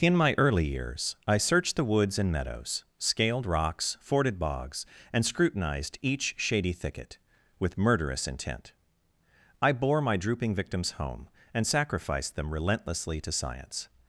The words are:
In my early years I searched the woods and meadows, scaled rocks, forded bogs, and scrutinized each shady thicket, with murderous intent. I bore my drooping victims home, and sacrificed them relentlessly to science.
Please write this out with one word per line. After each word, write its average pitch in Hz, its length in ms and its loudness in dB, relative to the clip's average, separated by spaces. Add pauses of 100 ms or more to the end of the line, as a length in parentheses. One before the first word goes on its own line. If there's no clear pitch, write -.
In 175 140 6
my 156 240 6
early 113 260 6
years 64 500 -4 (120)
I 104 100 4
searched - 380 2
the 165 80 2
woods 104 340 4
and 98 140 2
meadows, 64 540 -4 (120)
scaled 113 480 0
rocks, 80 560 -2
forded 131 380 0
bogs, 69 440 -4 (300)
and 117 100 2
scrutinized 87 760 -2
each 139 380 -2
shady 90 340 0
thicket, - 460 -8 (420)
with 90 160 0
murderous 85 500 0
intent. 65 460 -8 (880)
I 139 140 4
bore 135 260 2
my 120 160 2
drooping 110 380 0
victims 90 380 -2
home, 65 360 -6 (260)
and 113 120 2
sacrificed 90 680 -2
them 76 140 -4
relentlessly 82 680 -2
to 80 100 -8
science. - 600 -8 (180)